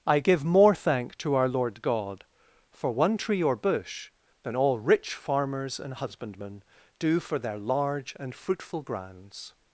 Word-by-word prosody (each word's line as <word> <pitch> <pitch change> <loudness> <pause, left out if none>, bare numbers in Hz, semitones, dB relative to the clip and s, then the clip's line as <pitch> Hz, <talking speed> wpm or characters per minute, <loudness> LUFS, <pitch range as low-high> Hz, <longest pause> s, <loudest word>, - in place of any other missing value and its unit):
I 150 -1 +5
give 175 0 +4
more 195 +6 +8
thank 130 -8 -2
to 145 -4 0
our 130 -1 +4
Lord 125 -4 -2
God 100 -5 -3 0.5
for - - -3
one 155 - +2
tree 205 -4 -1
or 135 - +3
bush 105 - -3 0.3
than 115 - -6
all 130 -2 +2
rich 160 - +3
farmers 135 -2 -3
and 140 - -9
husbandmen 100 -5 -10 0.3
do 165 +1 +2
for - - -4
their 105 - -6
large 135 +5 -2
and 130 -3 -9
fruitful 180 0 -5
grounds. 95 -5 -11
135 Hz, 160 wpm, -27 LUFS, 110-150 Hz, 0.5 s, more